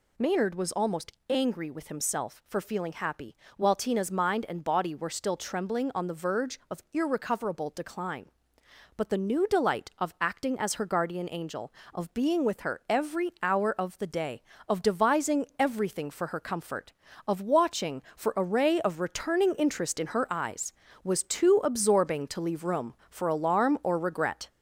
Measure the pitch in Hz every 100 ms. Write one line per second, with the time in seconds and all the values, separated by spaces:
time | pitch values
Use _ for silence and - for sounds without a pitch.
0 | _ _ 254 381 202 175 180 - 220 170
1 | - _ - 262 262 175 160 151 - 151
2 | - 156 113 - _ 208 - 208 170 165
3 | 185 - 120 - - - 202 196 254 233
4 | 190 190 175 175 - 170 160 165 180 147
5 | 160 - 208 175 - 185 190 233 269 185
6 | 180 160 180 202 262 - _ 180 _ 302
7 | 320 247 - 233 220 170 151 - 170 -
8 | 180 143 - _ _ _ _ - - -
9 | 214 196 196 277 403 381 220 123 - _
10 | 175 - 175 - 262 262 208 - 202 180
11 | 170 175 175 170 165 139 117 - - -
12 | 170 - 277 339 247 190 160 117 - 240
13 | 302 320 349 _ 180 196 214 220 185 -
14 | 180 165 151 117 _ - - 190 214 180
15 | 226 302 294 294 - - 269 220 202 -
16 | 147 - 170 160 - 175 - 123 - _
17 | - - - 190 202 302 339 - 170 147
18 | - - - - 180 226 294 339 202 160
19 | 180 - - 339 381 311 302 - 165 -
20 | 160 226 254 170 127 - - _ - -
21 | 185 185 - - 349 403 - 233 208 202
22 | 170 156 139 - 170 160 170 170 117 -
23 | _ - 175 156 160 185 254 294 185 175
24 | 175 160 147 - - _